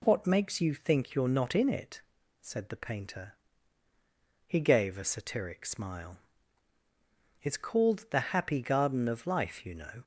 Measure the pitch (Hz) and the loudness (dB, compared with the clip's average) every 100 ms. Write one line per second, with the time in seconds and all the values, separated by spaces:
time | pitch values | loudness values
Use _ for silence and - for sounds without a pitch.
0 | - 208 185 190 196 - 165 139 - 147 | 6 4 4 2 2 0 0 0 2 2
1 | 120 139 127 135 123 190 269 - - - | 2 0 2 2 2 2 2 0 -6 -18
2 | _ _ _ _ - 117 101 - - 107 | _ _ _ _ -10 -10 -8 -10 -8 -8
3 | 98 - 95 _ _ _ _ _ _ _ | -8 -12 -14 _ _ _ _ _ _ _
4 | _ _ _ _ _ 170 147 123 98 95 | _ _ _ _ _ 0 6 4 4 -4
5 | 95 - - 120 90 85 - - 98 90 | -6 -6 -6 -6 -6 -10 -10 -8 -8 -8
6 | 85 90 _ _ _ _ _ _ _ _ | -10 -16 _ _ _ _ _ _ _ _
7 | _ _ _ _ 143 - - 226 226 208 | _ _ _ _ -6 -6 -2 4 4 2
8 | - 135 - 190 - 143 120 135 143 131 | 0 -2 0 -2 0 -4 2 2 2 2
9 | 117 117 175 185 98 - 92 82 - 120 | 0 -2 -2 -2 -2 -6 -12 -12 -12 -14